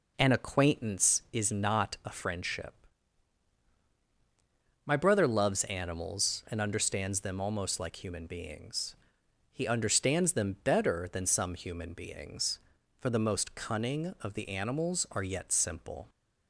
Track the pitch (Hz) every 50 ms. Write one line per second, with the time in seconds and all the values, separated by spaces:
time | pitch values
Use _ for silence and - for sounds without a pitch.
0 | _ _ _ - 135 131 123 - - - - - 139 147 143 - 120 110 98 92
1 | - - - - - _ - 117 104 - 110 101 101 104 110 110 101 - - -
2 | - 107 - - - 95 87 87 - - - - - - _ _ _ - _ _
3 | _ _ _ _ _ _ _ _ _ _ _ _ _ _ _ _ _ _ _ _
4 | _ _ _ _ _ _ _ _ _ _ _ _ _ _ _ _ _ 139 147 143
5 | 170 190 208 202 175 131 110 107 101 104 98 - - - 101 90 90 85 85 82
6 | 85 87 95 101 - - - - - - 120 107 104 104 101 107 - - - 98
7 | 95 95 98 92 - 101 92 95 95 104 110 104 95 90 - - 80 85 - -
8 | - 95 87 80 82 80 90 85 82 78 78 - - - - - - - - _
9 | _ _ _ _ _ _ _ _ _ _ _ - 131 - 120 117 107 104 - -
10 | - 127 147 170 180 165 - 117 104 98 95 - _ 127 156 214 214 143 90 85
11 | 90 90 - 95 92 - - - 95 90 87 - - 92 85 85 85 85 85 -
12 | 90 87 - - 73 - - - - - - - _ _ _ _ _ _ _ _
13 | - 131 117 113 110 110 101 - - - - - - - 113 107 113 123 143 151
14 | 160 180 - _ - 107 104 110 - 92 95 95 98 113 135 156 165 175 180 175
15 | - - - 104 98 92 95 90 - - - - - 85 82 82 _ - - -
16 | - - _ _ _ _ _ _ _